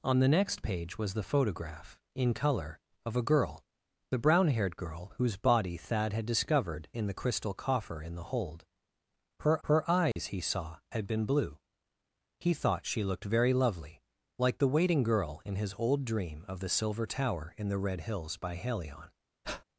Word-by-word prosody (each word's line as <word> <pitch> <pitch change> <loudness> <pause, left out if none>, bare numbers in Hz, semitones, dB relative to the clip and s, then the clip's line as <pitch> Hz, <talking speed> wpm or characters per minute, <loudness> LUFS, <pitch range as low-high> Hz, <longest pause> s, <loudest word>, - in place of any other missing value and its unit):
On 130 -1 +3
the 130 0 +6
next 190 +8 +3
page 90 -3 -4
was 105 -4 -2
the 100 -2 -4
photograph, 85 - -1
in 125 -2 +2
color, 110 - -1 0.3
of 115 0 -4
a 125 - +3
girl, 145 +3 +2 0.5
the 130 - +1
brown 165 +8 +6
haired 105 - +1
girl 90 +2 -9
whose 120 -6 +1
body 95 -4 +3
Thad 110 +4 -1
had 110 +1 -2
discovered 115 - +1
in 115 -2 -3
the 100 - -2
crystal 110 -2 -1
coffer 110 -10 -2
in 85 +2 -8
the 85 0 -9
hold. 95 -11 -4 0.8
Her 155 0 +3
her 155 +1 +4
eyes, 175 -1 +2
he 95 - -5
saw, 80 -2 -2
had 110 -3 -3
been 110 +1 -1
blue. 135 - +1 0.8
He 175 0 +2
thought 150 - 0
she 110 - 0
looked 95 -2 -3
very 115 +4 +4
lovely 95 - 0 0.4
like 125 0 +2
the 140 - +5
waiting 155 0 +4
girl 100 -10 0
in 100 -1 -5
his 100 0 -3
old 135 +5 +2
dream 90 -9 -3
of 95 0 -6
the 95 +1 -5
silver 110 +4 +1
tower 105 - -2
in 105 -2 -4
the 100 0 0
red 95 -2 -2
hills 85 -3 -5
by 90 -1 -6
Helion. 90 - -6
110 Hz, 180 wpm, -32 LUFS, 90-130 Hz, 0.8 s, the